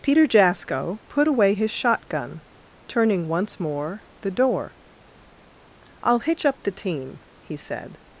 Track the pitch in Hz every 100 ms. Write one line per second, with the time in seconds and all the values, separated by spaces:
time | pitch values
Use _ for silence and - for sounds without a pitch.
0 | - 294 302 214 185 175 - 135 147 214
1 | - - 302 254 196 202 214 - 247 233
2 | - 151 127 160 - - - - - 240
3 | 226 190 160 165 214 - 160 143 151 208
4 | - - 196 190 262 175 98 - - -
5 | - - - - - - - - - -
6 | - 240 302 320 294 - - 185 190 151
7 | 131 151 - - - 151 - 117 - -
8 | - -